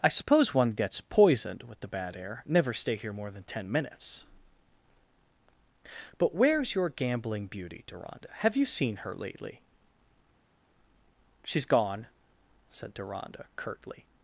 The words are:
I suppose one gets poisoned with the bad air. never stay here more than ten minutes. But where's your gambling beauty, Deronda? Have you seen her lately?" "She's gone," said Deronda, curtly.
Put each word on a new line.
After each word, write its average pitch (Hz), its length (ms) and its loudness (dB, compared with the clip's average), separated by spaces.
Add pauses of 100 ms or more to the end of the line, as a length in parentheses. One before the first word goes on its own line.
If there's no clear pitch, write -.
I 165 60 6
suppose - 440 4
one 123 180 6
gets 104 300 -2
poisoned 139 640 4
with 113 140 -14
the 104 60 -8
bad 92 280 -6
air. 95 320 -10
never 147 260 4
stay 117 220 -2
here 104 180 -8
more 104 180 -8
than 98 120 -14
ten - 280 -8
minutes. - 540 -4 (1900)
But 170 160 4
where's 285 400 2
your 185 140 0
gambling 117 580 -4
beauty, 90 400 -10
Deronda? - 420 -14 (100)
Have 220 180 2
you 277 80 4
seen 117 320 0
her 98 180 -8
lately?" 101 460 -10 (1800)
"She's - 200 0
gone," 107 420 2 (600)
said - 240 -14
Deronda, 98 520 -10 (100)
curtly. - 500 -12 (180)